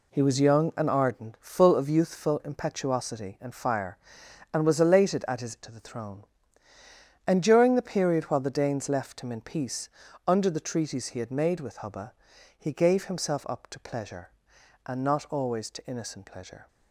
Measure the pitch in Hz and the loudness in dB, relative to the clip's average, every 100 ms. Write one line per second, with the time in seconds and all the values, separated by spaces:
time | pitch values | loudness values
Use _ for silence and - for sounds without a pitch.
0 | _ - 139 131 143 147 160 - 151 135 | _ 0 2 4 4 4 2 -2 0 2
1 | 131 - 110 - - - 180 131 139 156 | 0 -2 -16 -16 -14 6 6 6 2 0
2 | 165 - 160 151 147 143 156 - 139 127 | 0 -4 -4 -4 -6 -8 -8 -6 -4 -2
3 | - 110 95 98 127 - 127 110 95 - | -4 -10 -12 -12 -16 -6 -2 -2 -4 -10
4 | _ - - - - 156 156 151 165 190 | _ -20 -20 -20 -6 0 2 4 6 6
5 | 196 135 - 120 120 - - 113 - 120 | 4 -2 -4 -6 -8 -12 -18 -20 -14 -12
6 | 107 98 101 _ _ _ _ - - - | -12 -14 -20 _ _ _ _ -20 -20 -20
7 | _ _ - 190 175 226 247 247 - 208 | _ _ 0 2 6 8 8 4 0 0
8 | 180 165 151 147 135 135 143 139 139 139 | 2 2 2 -2 0 0 0 0 -2 -4
9 | - - 123 113 - 165 123 - - _ | -4 -12 -10 -10 -8 -6 -6 -8 -12 _
10 | - - - 190 190 156 - 170 156 131 | -20 -6 0 2 2 -2 -2 -2 -2 -4
11 | - 123 117 135 165 180 131 - 107 101 | -6 -8 -4 -2 -2 -2 -8 -10 -12 -10
12 | 110 _ _ - - _ 156 135 170 190 | -14 _ _ -20 -20 _ -8 2 2 2
13 | - 180 - 143 - 123 - - - 123 | -2 -8 -4 -4 -6 -10 -10 -18 -10 -10
14 | 104 92 87 _ _ _ _ _ - 127 | -10 -14 -16 _ _ _ _ _ -10 -4
15 | 135 147 - 147 127 117 107 - - 123 | -2 -2 -2 -4 -4 -4 -6 -12 -10 -10
16 | 104 101 95 92 90 - - _ _ | -10 -14 -16 -18 -16 -20 -20 _ _